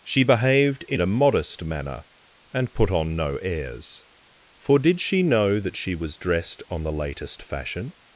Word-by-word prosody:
She 135 Hz, -, +3 dB
behaved 135 Hz, +2 st, +4 dB
in -, -, 0 dB
a -, -, +3 dB
modest 120 Hz, 0 st, +2 dB
manner 70 Hz, -5 st, -7 dB, 0.5 s
and 130 Hz, -1 st, -2 dB
put 110 Hz, -4 st, +1 dB
on 80 Hz, -2 st, -1 dB
no 80 Hz, -4 st, -2 dB
airs, 85 Hz, -4 st, -6 dB, 0.5 s
for 140 Hz, 0 st, +4 dB
did 170 Hz, +5 st, +3 dB
she 185 Hz, 0 st, +2 dB
know 105 Hz, -, +3 dB
that 95 Hz, -3 st, -5 dB
she 95 Hz, -, -3 dB
was 80 Hz, -2 st, -6 dB
dressed 85 Hz, -2 st, -2 dB
on 85 Hz, -3 st, -5 dB
the 80 Hz, -, -3 dB
latest 75 Hz, -2 st, -5 dB
fashion? -, -, -7 dB
95 Hz, 170 wpm, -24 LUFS, 80-130 Hz, 0.5 s, behaved